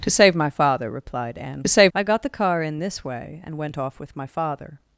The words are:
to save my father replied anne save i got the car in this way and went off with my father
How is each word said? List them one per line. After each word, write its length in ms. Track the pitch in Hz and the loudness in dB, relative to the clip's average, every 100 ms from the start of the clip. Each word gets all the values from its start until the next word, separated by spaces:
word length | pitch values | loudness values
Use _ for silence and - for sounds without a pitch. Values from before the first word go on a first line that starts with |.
to 80 | - | 2
save 260 | - 196 | 6 6
my 140 | 170 151 | 6 -2
father 400 | - 147 127 117 | 2 2 2 -2
replied 480 | 131 - 123 120 151 | -8 -8 -8 -8 -10
anne 260 | - 139 135 | -12 -4 2
save 260 | - 196 | 6 6
i 80 | 190 | 4
got 200 | 202 220 | 0 0
the 60 | 277 | -2
car 340 | - 196 170 | -2 0 0
in 180 | 156 151 | -2 -4
this 240 | 190 - | -6 -8
way 380 | 139 120 139 156 | -8 -10 -10 -14
and 140 | 160 151 | -12 -8
went 200 | 151 143 | -6 -6
off 220 | 135 - | -6 -8
with 160 | 147 | -14
my 120 | - 135 | -12 -8
father 520 | - 160 143 - 147 _ | -4 -4 -6 -12 -20 _